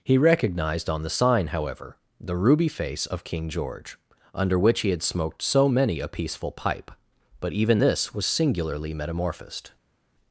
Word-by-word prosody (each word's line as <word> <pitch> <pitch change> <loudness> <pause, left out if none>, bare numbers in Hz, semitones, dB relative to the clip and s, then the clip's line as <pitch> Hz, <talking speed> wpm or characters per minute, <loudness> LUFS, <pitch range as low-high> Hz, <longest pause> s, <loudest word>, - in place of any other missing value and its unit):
He 130 - +4
recognized 90 - +2
on 80 -1 -2
the 80 - -5
sign, 125 -6 +3
however, 75 -1 -6 0.2
the 90 - -5
ruby 145 - +5
face 155 - -4
of - - -7
King 80 -1 -6
George, - - -7 0.4
under 95 -1 +1
which 110 +6 +4
he 100 - 0
had 90 -3 -1
smoked 80 -3 -2
so 135 0 +4
many 130 - +2
a - - -4
peaceful - - -6
pipe, - - -5 0.5
but - - -4
even 110 +1 +3
this - - +2
was 105 -2 -2
singularly 80 - 0
metamorphosed. 85 +3 -6
90 Hz, 165 wpm, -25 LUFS, 80-125 Hz, 0.5 s, ruby